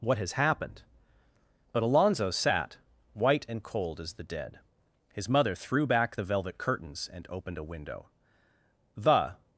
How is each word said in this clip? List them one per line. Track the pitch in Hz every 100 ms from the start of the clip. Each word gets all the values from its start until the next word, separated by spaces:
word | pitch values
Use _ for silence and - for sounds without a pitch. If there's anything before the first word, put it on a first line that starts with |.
What | 113 120
has | 92
happened?" | - 151 156 - - - - _ _ _ _ _ _ _
But | 120
Alonzo | 113 143 202 190 95
sat | 87 147 92 - - _ _ _
white | 104 120 147 -
and | 113
cold | - 110 87 78
as | 80
the | -
dead. | 82 80 64 - _ _ _ _ _
His | - 101
mother | 139 120
threw | 90 - 131
back | 143 120 117
the | -
velvet | 95 101 92 -
curtains | - 127 82 - -
and | 90 -
opened | 92 90 82
a |
window. | 78 82 73 50 - _ _ _ _ _ _ _ _ -
The | 107 131 69 - _